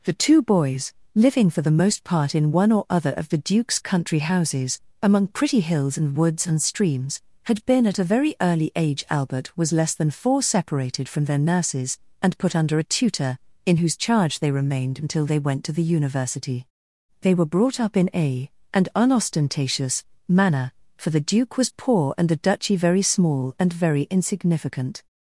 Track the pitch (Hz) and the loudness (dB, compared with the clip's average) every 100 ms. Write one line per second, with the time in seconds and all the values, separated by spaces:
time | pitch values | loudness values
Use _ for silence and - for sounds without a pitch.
0 | - 165 - 320 233 190 139 131 - - | -4 -2 4 4 4 2 2 -4 -8 -14
1 | - 214 254 262 190 170 151 156 190 - | -4 2 4 4 2 2 2 2 2 0
2 | - 170 143 160 151 160 208 214 - 175 | -2 -2 0 0 0 2 2 2 0 -2
3 | 143 - 165 151 - 208 233 - - 185 | -2 -4 -4 -4 0 -2 0 -6 -2 -2
4 | 160 156 151 185 165 135 127 - - _ | 0 -4 0 0 0 -2 -4 -8 -12 _
5 | 208 202 196 - 294 247 160 160 139 147 | 2 2 0 -2 0 0 0 0 0 -2
6 | 151 139 165 160 175 156 - - 190 131 | -2 0 0 -2 -2 -2 -2 -2 -2 -2
7 | 135 - - _ - 220 - 254 226 185 | -6 -10 -14 _ -4 -4 2 2 2 0
8 | 175 226 302 - 180 165 156 - 156 139 | 0 0 0 0 0 0 -2 -2 -2 -2
9 | - 151 135 131 - - 165 165 160 - | -4 -4 -2 -6 -8 -4 0 0 -2 0
10 | 156 - 247 269 247 202 - 143 127 - | -2 -2 -2 0 0 -2 -2 -4 -4 -6
11 | 127 151 147 143 151 180 160 135 127 - | -6 -4 -2 0 2 0 -2 -4 -6 -10
12 | - _ - - 180 165 156 156 156 - | -14 _ -2 0 -2 0 0 0 -2 0
13 | 240 - 135 131 - _ - 165 170 - | -2 0 -6 -6 -14 _ 0 2 0 -2
14 | - 233 165 - 151 139 139 135 127 135 | 0 0 0 -2 -2 -2 -2 -2 -4 -4
15 | 151 160 143 151 143 135 - 156 165 170 | -4 -2 0 0 0 -4 -4 -4 0 0
16 | 143 135 127 139 135 123 - _ _ _ | 0 -2 -4 -6 -6 -8 -10 _ _ _
17 | _ _ 190 175 156 175 254 - 220 190 | _ _ 0 2 2 2 0 0 0 2
18 | 180 180 147 127 139 _ _ 202 180 - | 0 0 -2 -2 -8 _ _ 0 0 2
19 | 247 254 - 165 143 - 131 - 131 - | 2 2 0 -2 -2 -2 -4 -2 -4 -6
20 | - - - 180 196 139 127 _ - _ | -10 -18 0 2 4 0 -4 _ -20 _
21 | 175 151 147 214 254 - 247 - - 220 | -2 -2 0 0 0 -2 -2 -2 0 2
22 | 139 - 170 160 185 - - 190 170 185 | 2 0 0 2 0 0 0 0 2 2
23 | 190 - 170 139 131 - 185 170 170 147 | 2 2 2 2 -4 -2 -2 0 0 0
24 | 143 185 - 190 175 165 139 - 127 - | 0 0 0 -2 0 0 -2 -6 -8 -8
25 | _ _ | _ _